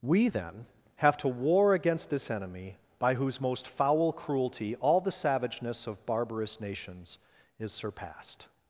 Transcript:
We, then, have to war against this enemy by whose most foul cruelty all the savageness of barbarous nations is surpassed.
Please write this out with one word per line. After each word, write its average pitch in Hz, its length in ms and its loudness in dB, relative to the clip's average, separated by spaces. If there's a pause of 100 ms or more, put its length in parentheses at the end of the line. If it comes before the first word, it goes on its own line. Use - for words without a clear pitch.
We, 190 260 4
then, 98 400 -4 (320)
have 147 220 6
to 143 100 -2
war 165 460 4
against 165 360 0
this 139 200 -2
enemy 95 480 -6 (220)
by 127 140 4
whose 131 260 -2
most 127 280 -2
foul 156 440 2
cruelty 127 640 -2
all 156 240 4
the 185 120 -2
savageness 123 760 -2
of 107 200 -8
barbarous 113 540 -2
nations 92 580 -10 (400)
is 107 140 -8
surpassed. - 760 -12 (220)